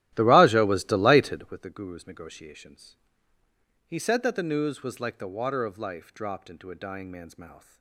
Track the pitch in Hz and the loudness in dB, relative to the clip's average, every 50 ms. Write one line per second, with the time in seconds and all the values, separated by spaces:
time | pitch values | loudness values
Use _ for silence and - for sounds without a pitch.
0 | _ _ _ - 113 113 135 170 180 131 110 113 110 98 101 92 - - 110 98 | _ _ _ 2 6 8 10 8 8 8 6 4 4 4 2 -2 0 -2 0 4
1 | 98 120 147 139 - - 87 76 - _ 95 90 - 92 - - 104 92 87 82 | 6 6 6 6 4 2 -12 -14 -14 _ -18 -14 -14 -16 -14 -14 -14 -14 -14 -16
2 | - - 85 - 82 80 - - 80 76 73 - - 76 71 _ - - _ _ | -18 -20 -18 -18 -18 -18 -18 -18 -20 -20 -20 -20 -20 -20 -20 _ -20 -20 _ _
3 | _ _ _ _ _ _ _ _ _ _ _ _ _ _ _ _ _ _ 170 160 | _ _ _ _ _ _ _ _ _ _ _ _ _ _ _ _ _ _ -10 -6
4 | - - 233 240 247 254 - - 175 160 147 147 151 151 135 - - 127 113 - | 0 0 0 0 0 -2 -2 -2 -4 -2 -2 -2 -2 -2 -4 -6 -10 -10 -8 -6
5 | 120 117 - _ 107 95 92 107 120 135 135 131 117 107 90 104 110 98 90 82 | -8 -8 -8 _ -12 -10 -8 -4 -4 -4 -2 -2 -4 -6 -6 -8 -10 -10 -10 -12
6 | - - _ - 110 104 98 87 _ - 87 82 - 92 87 78 104 95 95 98 | -16 -20 _ -10 -8 -8 -8 -10 _ -18 -20 -16 -16 -16 -14 -12 -12 -12 -10 -12
7 | 95 92 92 87 85 82 - - 85 - - - _ _ _ _ | -12 -14 -14 -16 -16 -18 -20 -20 -20 -20 -20 -20 _ _ _ _